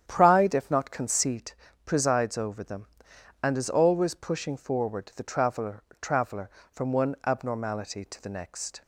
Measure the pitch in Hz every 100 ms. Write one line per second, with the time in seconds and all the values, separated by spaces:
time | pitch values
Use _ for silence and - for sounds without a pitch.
0 | - - 175 185 196 143 - 139 - -
1 | 123 - 139 120 - - - _ - 156
2 | 135 123 113 117 110 104 101 101 107 _
3 | - - - _ 139 131 123 - 170 175
4 | 175 - - 165 - 139 - 127 117 107
5 | - - - - 123 120 107 101 _ -
6 | - 143 120 104 95 - - - 131 127
7 | 135 139 - 127 123 117 110 107 101 101
8 | 98 - 104 98 87 - - -